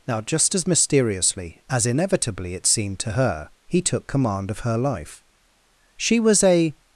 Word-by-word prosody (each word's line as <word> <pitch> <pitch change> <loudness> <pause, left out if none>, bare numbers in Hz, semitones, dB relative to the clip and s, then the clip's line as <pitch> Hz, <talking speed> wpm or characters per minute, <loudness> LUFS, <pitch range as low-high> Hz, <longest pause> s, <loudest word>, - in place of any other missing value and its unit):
Now, 110 - -4
just 160 - +2
as 185 -3 -1
mysteriously, 110 - +1
as 125 -3 +1
inevitably 120 - -2
it 90 - -14
seemed 100 -4 +2
to 110 - -6
her, 105 - -2 0.2
he 180 - -1
took 180 - -2
command 100 -9 -3
of 105 -3 -8
her 115 +1 -3
life. 130 -1 -6 0.7
She 230 +1 +1
was 220 -4 +4
a 170 -6 +3
125 Hz, 165 wpm, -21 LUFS, -, 0.7 s, was